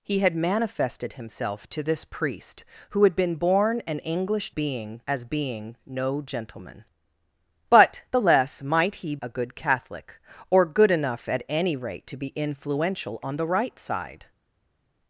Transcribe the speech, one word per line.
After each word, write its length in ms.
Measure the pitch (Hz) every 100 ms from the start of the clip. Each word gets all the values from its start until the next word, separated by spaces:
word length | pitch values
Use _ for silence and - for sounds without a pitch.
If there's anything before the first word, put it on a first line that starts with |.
He 160 | - 196
had 160 | 196
manifested 760 | 165 170 208 226 - 131 - 120
himself 540 | - 113 - 110 101 -
to 160 | -
this 220 | 147 156
priest, 600 | - - 151 92 - - - - -
who 120 | 202
had 120 | 202
been 200 | 170 180
born 460 | 156 175 190 214 233 -
an 120 | 151
English 520 | - 165 185 214 -
being, 520 | - 151 127 107 113 -
as 180 | 139
being 520 | 120 151 139 113 107 117 -
no 340 | 131 131 143
gentleman. 640 | 139 127 113 - 87 62 - _ _ _ _ _ _ _ _
But, 360 | 233 190 - _
the 80 | -
less 420 | 202 143 131 -
might 340 | 139 165 180 -
he 200 | 160 147
a 80 | 123
good 260 | - 123
Catholic, 640 | - 160 127 - 85 - - _ - -
or 160 | 185
good 240 | 170 147 214
enough 400 | 165 139 117 -
at 140 | 123 -
any 280 | 151 185
rate 320 | 139 120 87 -
to 100 | 135
be 160 | 139
influential 840 | - 147 143 143 143 170 190 - 110
on 160 | 135 147
the 80 | 160
right 300 | 185 240 -
side. 480 | - 98 73 73 - _ _ _ _ _ _ _